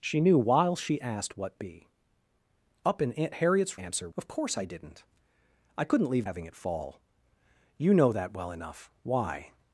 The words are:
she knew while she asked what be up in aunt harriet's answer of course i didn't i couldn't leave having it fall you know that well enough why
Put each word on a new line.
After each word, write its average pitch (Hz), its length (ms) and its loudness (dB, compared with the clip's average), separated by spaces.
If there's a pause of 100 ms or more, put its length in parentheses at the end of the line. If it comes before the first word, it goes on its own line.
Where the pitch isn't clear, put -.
she - 180 -2
knew 175 180 8
while 143 380 4
she - 240 -4
asked 110 380 -6
what 98 240 -8
be 85 280 -12 (960)
up 196 160 0
in 127 120 0
aunt 156 220 -4
harriet's 185 440 0
answer 87 380 -8
of - 100 -8
course - 300 -6
i 196 80 -4
didn't 160 400 -14 (720)
i - 80 -2
couldn't 214 260 2
leave 123 160 0
having 90 220 -8
it 80 100 -16
fall 78 460 -8 (760)
you 175 160 4
know 139 200 6
that 95 200 -4
well 87 200 -8
enough 80 380 -12 (120)
why 113 480 -4 (240)